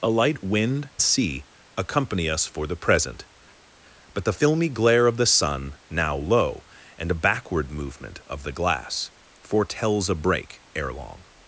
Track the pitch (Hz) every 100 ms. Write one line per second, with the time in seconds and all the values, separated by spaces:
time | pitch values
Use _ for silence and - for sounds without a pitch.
0 | 110 113 127 151 95 107 113 139 143 -
1 | - - 98 67 - - - - 92 147
2 | 135 95 80 78 - - 76 87 - 85
3 | 65 57 - - - - - - - -
4 | - 101 95 98 147 165 170 113 113 120
5 | 120 117 120 - 78 71 69 69 - 80
6 | 78 71 78 117 76 - - - - -
7 | 85 80 95 117 - 85 69 73 71 -
8 | 55 - - 71 73 69 87 69 - -
9 | - - - - - 107 101 - 110 104
10 | 95 82 87 78 - - - - 69 65
11 | 57 50 - -